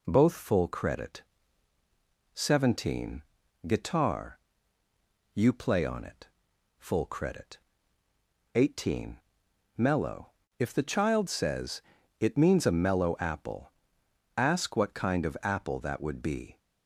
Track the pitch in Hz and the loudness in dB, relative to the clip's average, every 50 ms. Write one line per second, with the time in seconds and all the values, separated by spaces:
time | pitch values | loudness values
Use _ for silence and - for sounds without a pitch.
0 | _ - 82 131 151 175 - - - - 113 95 87 80 - - - 82 65 60 | _ 4 6 6 6 6 4 -2 -2 0 2 2 2 0 -2 -4 -2 -2 -2 -2
1 | 57 - - - - _ _ _ _ _ _ _ _ _ _ _ _ _ _ _ | -6 -12 -14 -20 -20 _ _ _ _ _ _ _ _ _ _ _ _ _ _ _
2 | _ _ _ _ _ _ _ - - - 151 143 135 123 110 - - 80 64 60 | _ _ _ _ _ _ _ -8 2 2 4 4 4 2 2 2 -2 -4 -4 -2
3 | 60 55 58 71 - _ _ _ _ _ _ _ - 82 110 104 - - - 165 | -6 -8 -10 -12 -14 _ _ _ _ _ _ _ 0 0 0 0 0 -2 0 0
4 | 147 110 71 52 53 - - _ _ _ _ _ _ _ _ _ _ _ _ _ | 2 2 0 -4 -8 -12 -16 _ _ _ _ _ _ _ _ _ _ _ _ _
5 | _ _ _ _ _ _ _ 101 104 123 123 - - - 104 90 78 64 62 60 | _ _ _ _ _ _ _ 4 4 4 4 2 -2 0 0 2 0 0 -4 -6
6 | 55 50 - _ - _ _ _ _ _ _ _ _ _ _ _ - - 95 85 | -10 -12 -16 _ -20 _ _ _ _ _ _ _ _ _ _ _ -6 -2 -2 -2
7 | 69 - - - - 65 - - - _ - _ _ _ _ _ _ _ _ _ | -2 -4 -6 -6 -6 -6 -8 -10 -16 _ -20 _ _ _ _ _ _ _ _ _
8 | _ _ _ _ _ _ _ _ _ _ _ 117 135 - - - - 98 73 60 | _ _ _ _ _ _ _ _ _ _ _ 4 4 4 2 -4 -4 -2 -2 -2
9 | 57 57 58 - _ _ _ _ _ _ _ _ _ _ _ - 113 135 156 131 | -6 -10 -14 -16 _ _ _ _ _ _ _ _ _ _ _ 0 2 2 2 2
10 | 85 60 50 50 - - _ _ _ _ _ _ 123 - - - 139 - - 202 | -2 -4 -6 -10 -16 -20 _ _ _ _ _ _ -4 -2 0 -4 -2 0 0 0
11 | 202 220 226 220 196 - - - - 76 69 64 64 67 - - _ - _ _ | 2 2 2 0 0 -2 -4 -2 -2 -2 -2 -4 -6 -8 -10 -12 _ -20 _ _
12 | _ _ _ _ 110 - - 139 156 180 196 170 - 120 87 82 87 95 98 92 | _ _ _ _ -2 0 4 4 6 6 6 4 4 2 2 2 2 2 2 2
13 | 90 85 82 - 90 82 78 73 _ 60 52 50 65 - _ _ _ _ _ _ | 2 0 0 -2 -4 -4 -4 -6 _ -12 -12 -12 -14 -20 _ _ _ _ _ _
14 | _ _ _ _ _ _ _ - 123 147 175 180 - - - 117 101 - _ - | _ _ _ _ _ _ _ 0 0 0 0 -2 -4 -4 0 -2 -2 -2 _ -4
15 | - 95 92 90 78 80 69 - - 101 101 95 - 80 67 65 71 76 71 - | -2 0 0 0 0 -2 -4 -4 -4 -4 -4 -4 -4 -6 -6 -4 -4 -6 -6 -4
16 | 71 76 71 64 - 85 71 60 64 - - _ _ _ _ _ _ | -6 -6 -6 -6 -6 -6 -6 -6 -8 -14 -20 _ _ _ _ _ _